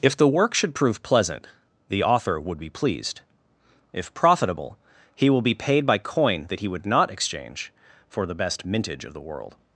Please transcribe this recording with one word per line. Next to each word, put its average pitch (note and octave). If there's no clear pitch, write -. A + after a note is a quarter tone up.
If C3+
the D3+
work F3+
should E3
prove B2
pleasant, G2
the G2
author G2+
would E2
be D#2
pleased; D#2+
if -
profitable, F#2
he C#3
will C3
be A#2
paid C#3+
by A2+
coin G2
that F#2+
he G2+
would F2+
not C3
exchange -
for G2+
the F2
best F2
mintage F2+
of C#2+
the D2
world. C#2+